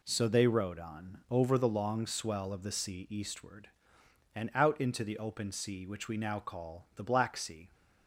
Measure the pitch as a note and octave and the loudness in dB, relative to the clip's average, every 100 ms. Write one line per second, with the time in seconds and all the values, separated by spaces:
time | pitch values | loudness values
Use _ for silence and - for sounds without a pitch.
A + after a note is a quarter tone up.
0 | - - A#2 A#2+ B2 A2+ F#2+ E2+ E2 D#2 | -4 0 6 8 8 6 0 -6 -10 -12
1 | F#2 G2+ - B2 B2+ C3 B2 G#2 G#2 A2 | -14 -16 0 2 4 4 4 2 0 -2
2 | A2 - A2+ G2+ F#2+ G2 G2+ - - F#2 | -2 -4 -2 -2 -4 -6 -6 -6 -6 -8
3 | F#2+ G#2 G2+ - F#2 G2+ G#2 _ _ _ | -8 -6 -6 -10 -14 -20 -20 _ _ _
4 | _ _ _ G#2+ A2+ B2+ D3+ D3 B2+ B2 | _ _ _ -6 -2 4 4 4 -2 0
5 | G#2+ G#2+ A2 G#2+ G2+ - - F#2+ F#2 G#2 | -4 -4 -6 -6 -6 -6 -8 -8 -8 -8
6 | - A2 G#2+ G#2 - F#2 E2 E2+ - - | -4 -2 -2 -4 -6 -10 -10 -12 -14 -10
7 | G2+ B2+ A#2 - - D#2+ E2+ _ _ _ | 2 4 4 -2 -10 -10 -18 _ _ _